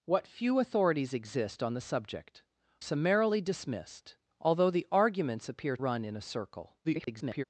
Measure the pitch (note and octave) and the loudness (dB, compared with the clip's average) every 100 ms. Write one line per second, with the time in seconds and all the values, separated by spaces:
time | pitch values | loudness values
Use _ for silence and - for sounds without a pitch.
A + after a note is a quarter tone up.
0 | - F3+ - - A#3+ C4 A#3+ G#3+ F3+ D#3 | 2 0 0 -4 2 2 2 4 4 4
1 | B2+ C3 G#2+ C3+ G#2+ - A#2 A#2+ - C3+ | 0 -4 -2 -2 -2 -2 -2 -2 -2 -4
2 | G#2+ E2+ - - _ _ _ _ - D3 | -4 -10 -10 -20 _ _ _ _ -4 0
3 | E3+ G#3 A3 G#3+ F3+ F#3 - G#2 D#2+ - | 2 4 4 0 -2 -4 -4 -6 -8 -18
4 | - - _ _ D#3+ E3 F3+ F3 - F#3+ | -20 -20 _ _ 0 4 4 4 2 4
5 | A3+ F#3+ D3 A2+ - B2 D3 B2+ C3+ A#2+ | 4 2 -2 -2 -6 -6 -4 -2 -2 -2
6 | A2 G#2+ - A#2+ G2+ - E2 _ E3 D#3 | -4 -8 -6 -6 -6 -10 -14 _ -4 -2
7 | B2 A2 C3+ B2+ | -4 -6 -6 -4